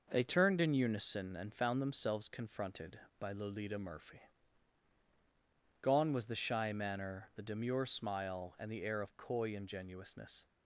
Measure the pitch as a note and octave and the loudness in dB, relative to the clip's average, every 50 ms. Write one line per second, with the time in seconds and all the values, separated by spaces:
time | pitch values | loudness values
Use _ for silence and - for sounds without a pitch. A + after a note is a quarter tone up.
0 | _ - - B2 B2 - - F3+ F#3 G3 F#3+ E3+ E3+ D#3 D3 C3+ B2+ A#2 G#2+ G2+ | _ 2 2 2 2 4 6 6 6 6 6 6 6 6 6 6 6 4 4 2
1 | - - - G#2 F#2+ F#2+ F#2 E2+ F#2+ G#2 - - A#2+ A#2+ B2 C3+ C3+ C#3 C#3 - | 0 -2 -2 -2 -2 -2 -4 -6 -6 -6 -2 0 2 2 4 2 2 0 0 2
2 | - A2+ G#2+ G#2+ G#2+ - - - A#2 A2 - - G#2 F#2+ F#2+ - F#2 - - - | 2 2 0 0 -2 -8 -8 -8 -8 -6 -4 -4 -4 -4 -4 -8 -10 -10 -10 -16
3 | - - _ _ G#2+ G2 G2+ G2+ G#2 G2+ G2+ G#2+ G#2 G2+ G#2 G#2 G2 F2+ D#2+ D#2+ | -18 -20 _ _ -6 -6 -4 -4 -4 -4 -2 -4 -4 -2 -4 -4 -4 -6 -6 -10
4 | - - - - - - _ _ _ _ _ _ _ _ _ _ _ _ _ _ | -12 -16 -18 -20 -20 -20 _ _ _ _ _ _ _ _ _ _ _ _ _ _
5 | _ _ _ _ _ _ _ _ _ _ _ _ _ _ _ _ - C3 C3+ D3 | _ _ _ _ _ _ _ _ _ _ _ _ _ _ _ _ 2 6 6 6
6 | D#3 D#3 C#3+ B2 G#2+ A#2 A#2 - - - A#2+ A2+ A2 G#2+ G#2 G#2 G#2 G2+ G2 G2 | 6 4 2 0 0 -2 -4 -4 0 0 0 2 2 0 0 0 -2 -2 -2 -2
7 | G2 F#2+ F#2+ F#2+ - - _ - G#2+ A2 G#2 G#2+ A#2 A#2+ B2+ C3 C3+ - - - | -4 -4 -6 -8 -10 -12 _ -10 -6 -4 -2 0 0 2 2 2 0 0 -2 -2
8 | A2+ G#2 G2 G2 G2 F#2+ F#2 F#2 F2+ F2+ - - - G#2+ A2 G#2 E2+ G#2+ A2 G#2 | -2 -2 0 0 0 0 -2 -4 -4 -6 -8 -8 -6 -6 -4 -4 -2 -2 0 0
9 | G2+ - _ - - - B2+ A#2 A2+ A2 G#2 G2+ G2 F#2 - F#2+ F#2 F#2 F#2 F2+ | -2 -4 _ -18 -6 -2 0 0 2 0 0 -4 -4 -6 -6 -6 -6 -8 -10 -10
10 | F#2+ - - - - - - - - _ _ _ _ | -10 -12 -12 -12 -12 -10 -12 -12 -14 _ _ _ _